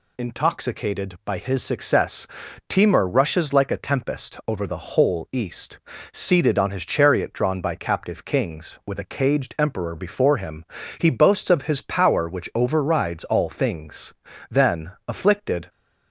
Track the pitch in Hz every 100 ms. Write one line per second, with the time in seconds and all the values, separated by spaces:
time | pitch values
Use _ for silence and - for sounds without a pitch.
0 | _ - 123 - 147 - - - 110 98
1 | 98 - - 92 - 131 - 117 - 131
2 | 85 - - - - - _ - 208 143
3 | 92 110 143 180 151 139 139 104 - 139
4 | - - - - - 104 98 85 - -
5 | 127 85 78 131 92 - - - - -
6 | - - - 180 131 101 98 98 - -
7 | 143 117 90 - 98 95 90 85 - 101
8 | - 85 - 143 92 80 - - - 98
9 | 95 - 135 147 135 - 151 98 85 82
10 | 87 - 135 131 87 78 - - - -
11 | 165 120 156 202 - 170 - 143 - -
12 | 175 95 85 90 - 117 123 151 143 156
13 | 87 85 - 113 90 - 127 82 78 -
14 | - _ - - - 117 127 82 87 -
15 | - - 190 208 - 90 85 _ _ _
16 | _